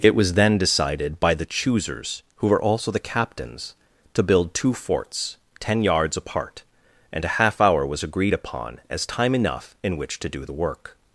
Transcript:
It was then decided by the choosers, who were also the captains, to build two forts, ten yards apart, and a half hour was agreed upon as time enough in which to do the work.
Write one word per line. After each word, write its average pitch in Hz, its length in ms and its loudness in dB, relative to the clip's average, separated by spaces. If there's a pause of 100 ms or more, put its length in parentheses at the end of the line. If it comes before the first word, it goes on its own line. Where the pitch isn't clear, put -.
It 107 140 6
was 95 180 2
then 104 240 6
decided 76 600 -2
by 85 160 4
the 80 100 -6
choosers, - 760 -4 (140)
who 110 100 0
were 101 140 4
also 110 280 0
the 104 100 -2
captains, - 760 -6 (400)
to 110 80 4
build 87 300 4
two 131 200 0
forts, - 640 -6 (220)
ten 110 240 0
yards 80 340 2
apart, - 460 -8 (500)
and 80 100 -4
a - 140 -4
half 110 240 2
hour 85 240 6
was 71 160 -4
agreed 95 320 0
upon 60 480 -6 (100)
as - 160 -6
time 127 300 -2
enough 92 480 -2
in 92 160 -2
which - 220 -8
to 82 100 -4
do 71 160 -8
the - 80 -12
work. 78 460 -6 (160)